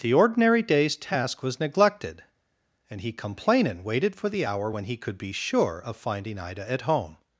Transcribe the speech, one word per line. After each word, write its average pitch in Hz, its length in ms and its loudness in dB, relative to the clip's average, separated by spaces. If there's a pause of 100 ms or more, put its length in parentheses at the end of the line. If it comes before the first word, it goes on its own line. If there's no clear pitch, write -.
The 117 140 2
ordinary 226 480 6
day's 151 320 4
task - 480 -4
was 131 160 -4
neglected, 156 640 2 (680)
and 104 100 -10
he 110 140 -6
complainin 110 680 0
waited 135 320 -2
for - 140 -6
the 196 160 -2
hour 104 300 -2
when 104 160 -6
he 117 100 -6
could 107 220 -8
be 95 160 -8
sure 107 500 -2
of 117 140 -10
finding 104 420 -6
Ida 95 320 -10
at 127 120 -2
home. 117 340 -2 (240)